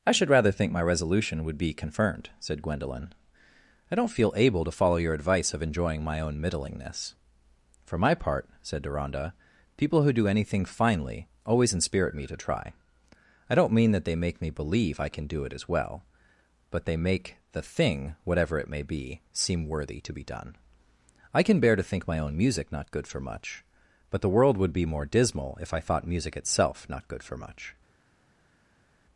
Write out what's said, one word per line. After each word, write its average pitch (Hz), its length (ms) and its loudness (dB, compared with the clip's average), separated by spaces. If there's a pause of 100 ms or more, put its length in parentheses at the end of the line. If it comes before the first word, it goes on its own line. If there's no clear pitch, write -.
"I 240 60 6
should 190 180 2
rather 120 220 8
think 95 200 -2
my 85 100 0
resolution 85 600 0
would 78 160 -6
be 82 140 -2
confirmed," 80 680 -4
said 76 240 -8
Gwendolen. 69 500 -8 (800)
"I 175 40 -4
don't 226 160 0
feel 110 240 2
able 101 300 4
to 80 60 -4
follow 87 260 2
your 82 180 0
advice 82 380 0
of 76 100 -6
enjoying 80 400 -2
my 78 200 -4
own 76 180 -4
middlingness." 71 720 -6 (720)
"For - 140 -6
my 127 160 4
part," 71 340 -4 (140)
said 76 200 -8
Deronda, 71 520 -6 (420)
"people 147 280 2
who 143 100 4
do 110 120 4
anything 101 380 2
finely 80 640 0 (160)
always 117 300 4
inspirit 90 400 0
me 71 140 -6
to - 100 -10
try. - 340 -4 (760)
I 123 40 2
don't 123 200 6
mean 113 180 8
that 92 140 2
they 82 100 0
make 85 240 -2
me 80 100 -2
believe 80 500 0
I 76 100 -2
can - 160 -8
do 71 180 -4
it 62 80 -8
as 67 160 -12
well. 80 380 -2 (640)
But - 160 -4
they 82 120 0
make 90 400 -2 (160)
the 78 100 -4
thing, 78 500 -2 (100)
whatever 82 360 2
it - 100 -8
may 73 140 -6
be, 69 380 -8 (100)
seem 85 340 -2
worthy 73 360 -6
to 78 120 -12
be 71 100 -10
done. - 340 -12 (760)
I 156 80 4
can 185 180 4
bear 117 160 8
to 95 80 0
think - 220 -2
my 80 140 0
own 76 180 -2
music 95 340 0
not 71 200 -8
good 71 160 -6
for 67 120 -10
much, - 440 -10 (480)
but - 100 -2
the 101 80 2
world 120 280 6
would 92 160 2
be 90 120 2
more 76 200 -2
dismal 76 540 0
if 82 140 -6
I 82 60 0
thought - 260 -2
music 85 300 -4
itself - 520 0
not - 200 -12
good - 160 -12
for - 140 -12
much. - 380 -16 (1400)